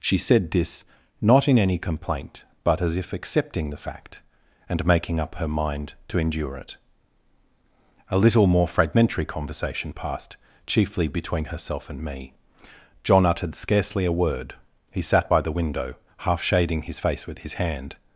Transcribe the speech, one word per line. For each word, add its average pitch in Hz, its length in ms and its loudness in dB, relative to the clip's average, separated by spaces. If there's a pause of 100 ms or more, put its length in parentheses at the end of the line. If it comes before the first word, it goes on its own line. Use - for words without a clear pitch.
She - 140 2
said 101 320 4
this - 340 0 (380)
not 120 260 6
in 131 120 6
any 95 180 2
complaint, - 680 -6 (200)
but 80 180 2
as 82 160 0
if - 160 -6
accepting 87 560 -2
the 73 140 -12
fact, - 380 -14 (460)
and 82 160 -2
making 82 360 2
up 78 160 -4
her 82 120 -4
mind 76 460 -4 (140)
to - 100 -4
endure 78 400 -2
it. - 200 -16 (1300)
A 95 80 0
little 110 300 6
more 87 200 4
fragmentary 90 580 2
conversation 73 680 -6
passed, - 440 -10 (280)
chiefly 92 420 0
between 80 380 -4
herself 80 440 -6
and 76 140 -10
me 67 300 -10 (680)
John 95 220 6
uttered 85 300 0
scarcely 101 500 2
a 87 60 2
word. 80 440 -2 (360)
He 92 100 -4
sat 85 300 2
by 82 120 4
the 78 160 -4
window, 73 380 -4 (240)
half 95 220 -2
shading 82 420 0
his - 160 -8
face 76 300 -2
with 73 120 -10
his - 160 -10
hand. 73 420 -4 (180)